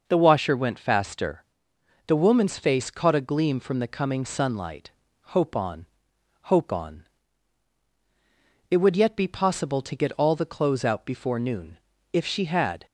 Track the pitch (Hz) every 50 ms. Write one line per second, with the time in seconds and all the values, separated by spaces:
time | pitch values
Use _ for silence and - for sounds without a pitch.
0 | _ _ 175 170 170 160 156 143 - - 143 123 131 120 98 - - - 113 101
1 | 98 - - - 101 78 69 - _ _ _ _ _ _ _ _ _ _ _ _
2 | _ - 160 151 165 208 240 247 214 196 - - - 151 135 131 120 - _ -
3 | - 170 151 147 131 - 147 151 160 151 135 123 - - 135 127 120 117 - -
4 | 143 135 131 131 131 - - - 139 131 117 104 90 82 78 71 _ - _ _
5 | _ _ _ _ _ _ - 185 160 - - 120 95 90 82 78 - _ _ _
6 | _ _ _ _ _ _ _ _ _ - 190 175 - - 101 87 80 78 78 78
7 | - _ _ _ _ _ _ _ _ _ _ _ _ _ _ _ _ _ _ _
8 | _ _ _ _ _ _ _ _ _ _ _ _ _ _ 180 180 180 202 175 190
9 | 214 226 220 - 190 180 - - 190 190 180 - 185 143 139 135 - - 143 -
10 | 147 139 - - 147 156 160 147 165 - - - 156 143 139 123 - 120 110 -
11 | _ - 127 - - 131 123 117 120 127 120 95 82 82 85 _ _ _ _ _
12 | _ _ - 170 - - - - 190 151 175 180 147 95 87 - - _